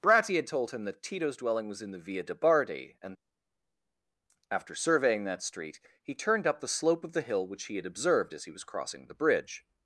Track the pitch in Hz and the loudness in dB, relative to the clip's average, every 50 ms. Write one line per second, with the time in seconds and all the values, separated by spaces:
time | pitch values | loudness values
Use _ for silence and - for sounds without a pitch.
0 | - 196 220 226 214 214 185 160 135 - - 135 123 113 - 117 104 101 95 _ | 8 8 6 6 6 4 0 0 0 0 -2 -2 -2 -2 -4 -4 -4 -6 -6 _
1 | - - 202 185 165 147 127 - 123 117 113 113 110 107 101 95 107 101 95 90 | -10 -8 -4 -2 -2 -2 -2 -2 0 0 0 0 0 -4 -8 -8 -8 -10 -10 -10
2 | 82 95 95 92 87 - 87 - - 160 165 151 131 - 78 67 64 - _ _ | -8 -6 -4 -4 -4 -4 -4 2 6 6 6 6 4 0 -4 -8 -10 -14 _ _
3 | - 95 95 _ _ _ _ _ _ _ _ _ _ _ _ _ _ _ _ _ | -14 -14 -14 _ _ _ _ _ _ _ _ _ _ _ _ _ _ _ _ _
4 | _ _ _ _ _ _ _ _ _ _ 101 92 - - - - - 160 165 147 | _ _ _ _ _ _ _ _ _ _ -4 -4 -4 -6 -10 -4 2 2 4 4
5 | 131 123 110 107 101 95 92 90 - - - 95 80 78 - - _ _ _ _ | 6 4 2 2 0 -4 -4 -4 -6 -10 -8 -8 -10 -10 -10 -14 _ _ _ _
6 | _ - 139 - - 208 226 214 185 160 143 - - 123 - - 156 160 170 165 | _ -10 -10 -4 0 0 0 2 2 0 -2 -2 -4 -6 -4 2 2 2 2 2
7 | - 160 - 165 - 120 110 95 92 92 98 98 - - 107 98 85 92 90 98 | -2 -4 -4 -4 -2 0 0 0 0 -2 -8 -10 -10 -6 -6 -6 -6 -6 -8 -2
8 | 123 175 165 117 90 - 78 73 - 80 - 95 - - - 92 65 - - 67 | 0 2 2 2 2 -2 -6 -14 -12 -14 -14 -16 -14 -8 -6 -6 -6 -6 -10 -12
9 | 65 67 - _ 151 156 117 78 - - - - _ _ _ _ _ | -16 -18 -8 _ 4 4 4 4 2 -4 -14 -16 _ _ _ _ _